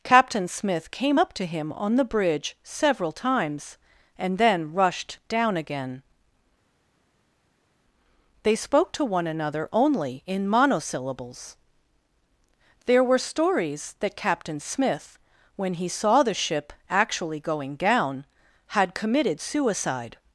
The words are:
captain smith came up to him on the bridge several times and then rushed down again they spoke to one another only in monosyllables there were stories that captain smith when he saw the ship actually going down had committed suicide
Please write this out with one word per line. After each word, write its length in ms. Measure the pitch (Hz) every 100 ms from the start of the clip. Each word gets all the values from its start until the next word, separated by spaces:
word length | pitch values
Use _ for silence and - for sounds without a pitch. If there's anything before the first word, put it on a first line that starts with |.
captain 440 | - 254 254 220 180
smith 440 | - 202 165 -
came 280 | - 277 294
up 160 | 370
to 120 | -
him 280 | 180 165 151
on 240 | 156 208 240
the 80 |
bridge 520 | 247 220 180 151 - -
several 500 | - - 302 254 170
times 640 | - 254 262 156 147 - - _ _ _ -
and 220 | 185 185
then 340 | 233 180 151
rushed 460 | 170 185 - - - _
down 280 | 226 226 180
again 460 | 151 143 131 131 _ _ _ _ _ _ _ _ _ _ _ _ _ _ _ _ _ _ _ _ _ _ _ _
they 140 | 214 220
spoke 360 | - 285 381
to 120 | -
one 220 | 269 180 170
another 420 | 160 151 151 156
only 500 | 214 294 269 139 165 -
in 220 | 190 196
monosyllables 1080 | 226 277 185 - 151 131 127 123 123 - - _ _ _ _ _ _ _ _ _ _ _ _ -
there 180 | 247
were 140 | 254 254
stories 760 | - - 330 330 160 151 - -
that 180 | 202 -
captain 440 | 208 170 - 151
smith 580 | - - 254 151 - - _ _ _ -
when 180 | 190
he 140 | 170 180
saw 340 | - 214 247
the 120 | 240
ship 380 | 175 - 151 - - _
actually 520 | 185 220 - 165 156
going 340 | 165 156 135
down 500 | 143 185 240 143 135 139 _ _ _ _
had 260 | 214 185
committed 460 | - 220 262 247 156
suicide 760 | - 302 254 185 165 131 117 - _